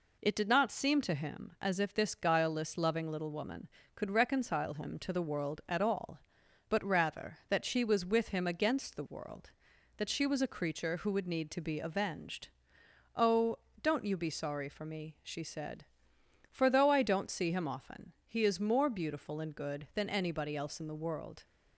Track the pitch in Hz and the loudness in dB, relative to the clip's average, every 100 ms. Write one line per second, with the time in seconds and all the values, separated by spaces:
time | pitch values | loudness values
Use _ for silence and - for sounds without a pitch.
0 | _ _ - 208 202 254 277 - 277 294 | _ _ -2 0 4 4 4 0 2 2
1 | - 147 151 - - - 196 185 202 - | 2 -2 -4 -8 -12 -4 -2 0 0 0
2 | 214 - 170 160 160 156 156 - 165 160 | -2 0 2 4 2 0 -4 0 0 2
3 | 160 156 156 151 - 85 - - _ - | -4 -4 -4 -6 -8 -10 -14 -20 _ -6
4 | 202 208 247 269 240 156 151 147 - - | 0 2 2 0 0 -2 -2 -4 -8 -6
5 | - 180 165 147 143 156 - 170 214 202 | -4 -2 -2 -2 -2 -6 -4 0 2 0
6 | - - _ _ _ _ _ 220 196 180 | -4 -14 _ _ _ _ _ -2 4 4
7 | 160 - - - _ 202 - 247 226 202 | 2 -2 -12 -14 _ 0 2 0 4 2
8 | 175 220 226 190 180 175 208 269 - - | 4 2 2 -2 -2 2 2 2 -2 -8
9 | 143 - - - - _ _ _ _ - | -8 -10 -10 -14 -16 _ _ _ _ -6
10 | 208 - 285 269 262 - 165 - 165 165 | -4 0 2 2 0 0 -4 -2 -4 -2
11 | 208 196 180 165 156 - 160 151 165 175 | 0 0 0 -2 -2 -4 -4 -4 -2 -2
12 | 202 160 156 - - _ _ _ - _ | -2 -4 -8 -12 -12 _ _ _ -20 _
13 | _ - 226 226 226 - _ - 302 - | _ 2 4 6 2 -2 _ -2 0 2
14 | 208 185 165 - 151 147 139 - 156 156 | 0 0 -2 -2 -4 -4 -6 -8 -8 -8
15 | 156 - - - 156 - 147 - - _ | -10 -12 -10 -8 -8 -8 -8 -10 -16 _
16 | _ _ _ _ - - 262 262 285 285 | _ _ _ _ -20 2 6 8 8 6
17 | 208 196 - - 170 180 156 127 - - | 6 2 2 -2 0 2 0 -4 -8 -16
18 | - - _ 226 208 175 208 240 294 202 | -16 -20 _ 2 2 2 2 4 4 0
19 | 156 139 - 156 156 143 143 147 143 - | -4 -4 -6 -6 -6 -4 -6 -6 -4 -4
20 | 202 202 180 156 147 147 151 - 156 156 | -2 0 0 -2 -2 -2 -4 -6 -6 -4
21 | 160 151 - - - _ _ | -2 -4 -6 -14 -20 _ _